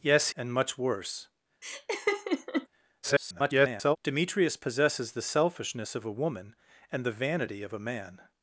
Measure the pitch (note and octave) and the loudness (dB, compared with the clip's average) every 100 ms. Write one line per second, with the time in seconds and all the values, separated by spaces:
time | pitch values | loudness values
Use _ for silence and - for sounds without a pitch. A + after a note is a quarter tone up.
0 | D3 D3 - - B2 B2 B2+ - B2+ G2+ | 6 6 4 -4 -2 0 0 0 -2 -2
1 | - - - _ _ _ - - - G4+ | -6 -12 -14 _ _ _ -16 -12 -6 -2
2 | - G4+ - F4+ - D4+ - _ _ _ | -2 -2 -2 -4 -2 -4 -4 _ _ _
3 | - C#3+ - - - C3+ C3+ G#2+ C#3+ D3+ | 2 2 2 -2 2 6 4 4 2 2
4 | - C#3 F3+ G3+ E3 - C#3 A#2+ D3 - | 0 0 0 2 2 2 -4 2 2 2
5 | A#2 A#2+ - D3+ E3+ - - A#2+ G#2+ B2+ | -6 -6 0 2 2 0 -8 -8 -8 -6
6 | A2 G#2 D#3+ G#2 G2+ - _ - _ C3+ | -6 -4 -4 -4 -12 -20 _ -20 _ -4
7 | B2 G#2+ C3+ E3 G#2+ G2+ G2+ G#2 A2 A#2+ | -4 -2 -2 -2 -4 -6 -8 -8 -6 -8
8 | F#2+ F#2 - _ | -10 -16 -20 _